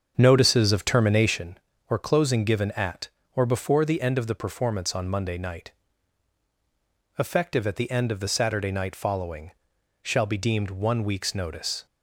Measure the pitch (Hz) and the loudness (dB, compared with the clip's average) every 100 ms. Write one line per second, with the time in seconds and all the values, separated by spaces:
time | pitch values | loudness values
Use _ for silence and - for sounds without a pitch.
0 | _ - 127 131 127 123 107 104 - 127 | _ 6 8 8 6 4 2 2 2 2
1 | 107 107 110 - 87 90 _ _ _ 113 | 4 4 2 0 -8 -16 _ _ _ -6
2 | - 151 147 120 104 110 104 - 95 - | 2 2 2 0 0 0 0 -2 -4 -6
3 | - _ _ - 123 123 - 143 156 160 | -16 _ _ -2 0 0 2 0 2 0
4 | 127 131 113 110 101 - 123 104 90 95 | 0 -2 -4 -6 -6 -4 -2 -2 -4 -6
5 | 92 98 92 87 90 85 - _ _ _ | -4 -2 -4 -6 -8 -10 -16 _ _ _
6 | _ _ _ _ _ _ _ _ _ _ | _ _ _ _ _ _ _ _ _ _
7 | _ - 131 175 170 131 104 98 120 123 | _ -6 0 0 0 -2 -2 -4 -2 -2
8 | 120 101 98 - 113 107 98 95 95 - | -2 -2 -4 0 0 0 -2 -4 -6 -4
9 | 104 98 87 78 85 _ _ _ _ _ | -4 -4 -6 -10 -14 _ _ _ _ _
10 | - 127 107 104 113 110 98 95 107 117 | -4 -2 0 0 0 0 -2 -2 -2 0
11 | 104 98 - 101 87 80 - - - _ | -2 -4 -4 -6 -6 -8 -8 -8 -12 _